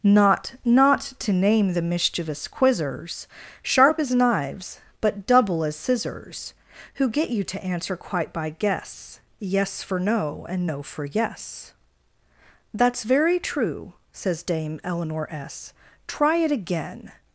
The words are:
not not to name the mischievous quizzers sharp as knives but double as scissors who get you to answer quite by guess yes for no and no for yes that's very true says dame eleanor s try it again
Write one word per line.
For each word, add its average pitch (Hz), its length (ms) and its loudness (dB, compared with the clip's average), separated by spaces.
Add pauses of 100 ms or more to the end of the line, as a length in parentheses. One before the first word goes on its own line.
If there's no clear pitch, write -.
not 202 500 4 (120)
not 262 540 4
to 208 140 0
name 196 400 4
the 170 80 0
mischievous 170 680 -4
quizzers 170 800 0 (340)
sharp 302 400 4
as 254 160 0
knives 185 640 0 (220)
but 185 260 0
double 196 380 4
as 151 100 -2
scissors - 800 -4 (420)
who 269 140 0
get 294 220 0
you 208 120 0
to - 200 -6
answer 180 340 -4
quite - 360 -4
by 160 180 -4
guess - 680 -4 (220)
yes 190 420 -2
for 185 160 -4
no 180 500 -2
and 180 200 -2
no 143 160 -4
for 147 240 -8
yes - 680 -4 (1000)
that's 240 300 2
very 302 340 2
true 175 560 -4 (180)
says 175 320 -4
dame 156 400 -4
eleanor 165 460 -4
s - 440 -12 (320)
try 311 320 0
it 320 140 2
again 175 640 -4 (200)